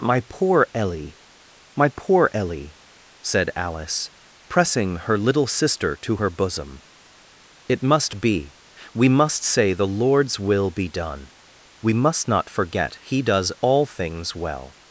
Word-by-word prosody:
"My 125 Hz, +2 st, +2 dB
poor 190 Hz, +6 st, +2 dB
Ellie! 90 Hz, -10 st, -5 dB, 0.6 s
my 145 Hz, +1 st, +4 dB
poor 180 Hz, +6 st, +2 dB
Ellie!" 80 Hz, -7 st, -6 dB, 0.4 s
said -, -, +1 dB
Alice, 85 Hz, -3 st, -3 dB, 0.4 s
pressing 120 Hz, -, +2 dB
her 110 Hz, +6 st, -1 dB
little 135 Hz, +8 st, +2 dB
sister 150 Hz, +5 st, +1 dB
to 110 Hz, -, -4 dB
her 105 Hz, -1 st, -1 dB
bosom 85 Hz, -7 st, -4 dB, 0.8 s
"it 125 Hz, 0 st, -1 dB
must 135 Hz, -7 st, +2 dB
be! 85 Hz, -12 st, -1 dB, 0.4 s
We 125 Hz, +3 st, +4 dB
must 150 Hz, +4 st, +3 dB
say 95 Hz, -, +4 dB
'the 100 Hz, +2 st, 0 dB
Lord's 125 Hz, +6 st, +2 dB
will 100 Hz, -1 st, 0 dB
be 95 Hz, +2 st, -4 dB
done;' 75 Hz, -6 st, -9 dB, 0.5 s
we 110 Hz, 0 st, +1 dB
must 150 Hz, +8 st, +2 dB
not -, -, +1 dB
forget -, -, -3 dB
he 135 Hz, 0 st, -2 dB
does 95 Hz, -8 st, +1 dB
all 135 Hz, +4 st, +3 dB
things 85 Hz, -7 st, -6 dB
well." 75 Hz, -6 st, -9 dB
105 Hz, 140 wpm, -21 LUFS, 85-130 Hz, 0.8 s, my